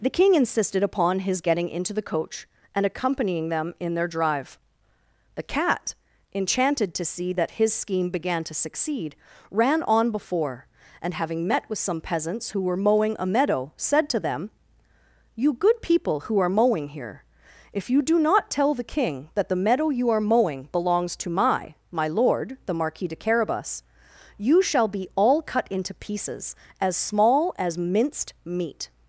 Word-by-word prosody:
The 260 - +1
King 380 +6 +6
insisted 225 - +2
upon 185 -2 +1
his 185 -2 -2
getting 170 +1 +1
into 180 +5 -3
the 215 - -2
coach, 160 -5 -5 0.3
and 200 0 +1
accompanying 200 -8 -1
them 165 +1 -2
in 170 -1 -3
their 170 +1 0
drive. 160 -5 -2 0.8
The - - -6
Cat, - - -1 0.4
enchanted 210 - +1
to 175 - -3
see 180 +3 -3
that 175 -2 -1
his 220 -1 +2
scheme 185 -4 -1
began 175 -2 -2
to 155 - -9
succeed, 160 - -3 0.4
ran 260 +10 +3
on 225 +2 +4
before, 160 - -4 0.3
and 175 +1 -3
having 165 +2 -3
met - - 0
with 215 - -4
some 175 -4 -2
peasants 170 +8 -4
who 200 -2 -2
were 180 -1 0
mowing 215 +2 +3
a 185 - -3
meadow, 185 - +1
said 295 +1 +2
to 230 - +1
them, 190 +4 -4 0.8
"You, 280 +6 +2
good 430 - +3
people, 335 - +1
who 210 +7 -1
are 185 -2 +3
mowing 195 -7 +2
here, 125 -9 -11 0.5
if 200 +3 -6
you 275 +3 +5
do 325 +4 +3
not 355 +7 +4
tell 290 +1 +2
the 245 -2 -5
King 155 - -3
that 200 -2 0
the 185 - 0
meadow 245 +12 +2
you 250 -3 0
are 220 -1 +3
mowing 210 - +2
belongs 175 0 0
to 180 - -5
my 170 -3 +1 0.2
my 155 -3 -1
Lord 245 +8 +1
the 180 - -3
Marquis 165 +2 -3
de 160 - -8
Carabas, 225 +2 -1 0.6
you 290 - +5
shall 245 -11 +3
be 195 -2 -7
all 250 +11 +5
cut 255 - -2
into 190 0 -4
pieces 210 +1 -7 0.2
as 185 -2 +1
small 245 - +3
as 175 -2 -2
minced 205 - 0
meat!" 175 - -5
195 Hz, 175 wpm, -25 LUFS, 170-235 Hz, 0.8 s, King